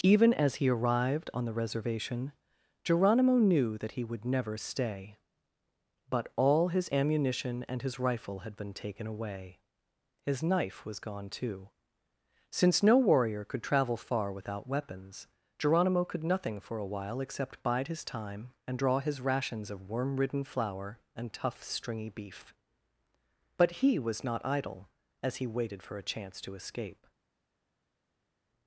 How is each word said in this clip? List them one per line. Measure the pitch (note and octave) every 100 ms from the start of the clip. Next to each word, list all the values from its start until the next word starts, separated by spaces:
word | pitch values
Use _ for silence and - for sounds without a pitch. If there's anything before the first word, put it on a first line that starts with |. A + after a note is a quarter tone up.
Even | F#3 G3+ A#3
as | - D3
he | - C3
arrived | A#2+ A#2+ A#2+ B2+ D3+ -
on | B2
the | A#2+
reservation, | A2 A2+ A#2 A#2 A2+ - A#2+ C3+ _ _ _ _ _
Geronimo | - E3+ G3 A#3+ B3+ B3+
knew | G#3 E3 A#2 G#2+
that | A2
he | -
would | A#2 A#2
never | A#2 C3 A2 G#2+
stay. | - - A#2+ G2 G#2 G#2+ _ _ _ _ _ _ _ _ _
But | A#2+ -
all | - C3+ D3+ F3
his | F3+ F3+
ammunition | C#3 C#3+ D#3 C3+ B2 B2+ A#2+ -
and | B2
his | C3+ B2
rifle | B2+ A#2+ - F#2+
had | F#2
been | G2+ G2+
taken | G2 G#2 - G#2+
away. | G#2+ A2 G2 F#2 - _ _ _ _ _ _
His | - C3
knife | D#3+ F#3 G2 -
was | - G#2+
gone | - G2+ G2
too. | - B2 G2 F#2+ _ _ _ _ _ _ _ _
Since | - F3+ -
no | G3+ B3+
warrior | A#3+ D3 A#2 G#2
could | G#2 B2
travel | - C#3 B2 A#2
far | - A#2 G2+
without | G2 G2+ G2+ -
weapons, | C3+ - F#2+ F#2+ G2 - _ _ _
Geronimo | D3+ E3 F#3 F3+
could | F3 D#3+
nothing | D#3+ F#3 B2 G#2
for | - F#2+
a | G2
while | G2+ G2 A#2+
except | C3+ - C3+ -
bide | B2 B2 C#3
his | E3
time | - A#2+ G#2+ G2+ B2 _ -
and | B2+
draw | C3+ C3
his | C#3 C#3
rations | C3 C3+ - A2+ G#2
of | G2+ F#2+
worm | A#2 C3
ridden | C3+ C3+ C#3
flour | C3+ C3 G#2+ F#2+ G2 A#2 _ -
and | A#2
tough, | - B2 -
stringy | - - - A2+ A2
beef. | G#2+ G#2 - - _ _ _ _ _ _ _ _ _ _ -
But | F3 -
he | C4+ F#3+
was | A2+ G#2+
not | C#3 A#2
idle, | - C#3+ A2+ G2+ G2 _ _ _
as | C3+ -
he | B2
waited | A2+ A#2 G2
for | - G#2
a |
chance | F#2+ A2 G2 -
to | -
escape. | G2 - - G2+ - _ _ _ _ _ _ _ _ _ _ _ _ _ _ _ _